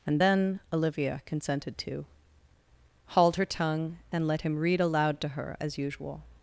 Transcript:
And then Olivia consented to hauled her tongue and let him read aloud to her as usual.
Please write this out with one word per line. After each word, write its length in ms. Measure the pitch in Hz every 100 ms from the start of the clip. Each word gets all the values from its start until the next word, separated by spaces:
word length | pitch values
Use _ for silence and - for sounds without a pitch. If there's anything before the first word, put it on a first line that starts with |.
And 140 | - 147
then 440 | 185 190 190 190 -
Olivia 480 | 165 160 151 135 135
consented 520 | - 151 - 143 - -
to 260 | - 143 147 - _ _ _ _ _ _ _ _ -
hauled 240 | 185 175 170
her 80 |
tongue 520 | 190 - 160 156 160 170 -
and 140 | 170 156
let 160 | 156
him 140 | 160 151
read 220 | 165 180
aloud 400 | 175 156 151 147
to 100 | 147
her 280 | 139 143 -
as 200 | 151 143
usual. 420 | 139 139 151 151 - -